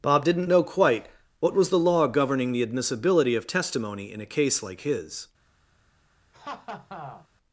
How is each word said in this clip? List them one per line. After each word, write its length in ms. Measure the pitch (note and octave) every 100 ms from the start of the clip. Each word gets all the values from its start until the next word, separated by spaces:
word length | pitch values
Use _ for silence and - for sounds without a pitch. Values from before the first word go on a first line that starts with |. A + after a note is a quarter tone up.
Bob 240 | C#3 C#3+
didn't 240 | D3 F3 F3+
know 160 | F3+
quite 440 | F3 - E3+ A2+ - - _ _
what 140 | E3+
was 160 | F#3+ F3+
the 100 | F3+
law 280 | F3 E3+ C#3+
governing 440 | C3 C3+ C3+ B2+
the 100 | B2
admissibility 720 | A2+ B2 A#2+ A#2+ D#3+ F3+ B2+ A#2
of 100 | -
testimony 640 | F#3 E3 C3+ G#2+ G2+ G2+
in 80 | G#2+
a 60 | G#2
case 360 | - C#3 -
like 200 | G2+ F#2
his. 460 | D3 A#2 D#2 - - _ _ _ _ _ _ _ _ _ _ _ D4 B3+ - F#3 - F#3 C#3+ A2 - _ _